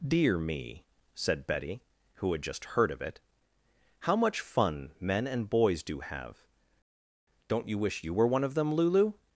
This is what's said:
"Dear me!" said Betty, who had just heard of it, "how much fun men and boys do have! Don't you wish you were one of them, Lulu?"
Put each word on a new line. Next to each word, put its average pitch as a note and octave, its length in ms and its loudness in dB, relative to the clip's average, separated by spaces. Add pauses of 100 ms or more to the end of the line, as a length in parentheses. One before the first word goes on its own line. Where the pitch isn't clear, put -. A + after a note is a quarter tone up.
"Dear C#3 340 4
me!" C#2+ 460 -6 (280)
said D2+ 320 -2
Betty, D#2 360 -4 (340)
who F#2 160 -2
had D#2+ 100 -2
just - 240 -10
heard A2 260 2
of C#2 100 -8
it, C#2 180 -8 (800)
"how F3 140 2
much A3+ 260 0
fun D#2 580 0
men G2 280 0
and A#2+ 220 -4
boys G#2+ 340 4
do D2+ 160 -6
have! C2 440 -12 (1040)
Don't A#2 200 -2
you G#2+ 100 -4
wish G2+ 260 -2
you D#2+ 100 -4
were A2 140 4
one C3 160 2
of C#3 120 -4
them, D3+ 180 0
Lulu?" F3+ 400 2 (220)